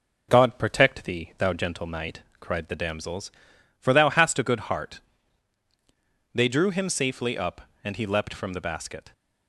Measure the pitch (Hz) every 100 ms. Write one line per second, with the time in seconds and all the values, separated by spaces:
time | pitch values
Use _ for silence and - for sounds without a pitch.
0 | _ _ _ 123 127 - 110 - 135 -
1 | - 87 78 _ 95 85 90 85 82 82
2 | 80 - _ _ - 87 80 - 85 80
3 | 90 90 - _ _ _ _ _ - 135
4 | 151 165 165 - 123 117 - 82 - -
5 | _ _ _ _ _ _ _ _ _ _
6 | _ _ _ 117 123 135 196 180 190 -
7 | 131 - 120 - 90 - - _ 104 101
8 | 104 101 - - 98 90 85 80 - -
9 | - _ _ _